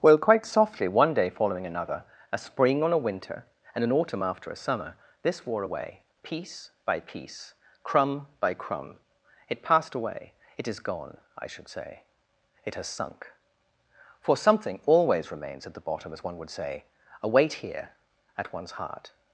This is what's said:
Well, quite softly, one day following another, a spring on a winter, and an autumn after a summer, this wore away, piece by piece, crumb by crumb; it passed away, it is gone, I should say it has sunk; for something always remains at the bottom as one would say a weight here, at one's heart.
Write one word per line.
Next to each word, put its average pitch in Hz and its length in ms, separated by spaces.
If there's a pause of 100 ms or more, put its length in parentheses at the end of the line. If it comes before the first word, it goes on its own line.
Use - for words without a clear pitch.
Well, 156 140
quite 220 300
softly, 214 400
one 123 260
day 98 160
following 92 380
another, 85 380 (280)
a 117 40
spring 135 440
on 165 100
a 160 120
winter, 98 420 (300)
and 120 80
an 117 80
autumn 135 320
after 92 280
a - 80
summer, 104 380 (300)
this 175 200
wore 110 200
away, 85 400 (200)
piece - 500 (140)
by 85 140
piece, - 540 (280)
crumb 143 460 (140)
by 90 140
crumb; - 400 (520)
it - 160
passed 160 320
away, 113 380 (240)
it 117 100
is 107 140
gone, 80 380 (200)
I - 80
should - 220
say - 320 (640)
it 110 100
has 90 140
sunk; - 380 (920)
for 151 140
something 208 500
always 143 460
remains 69 340
at 85 100
the - 120
bottom 80 240
as 80 140
one 87 140
would 80 100
say 73 340 (400)
a 110 60
weight 143 240
here, - 380 (460)
at 101 140
one's 90 200
heart. - 420 (200)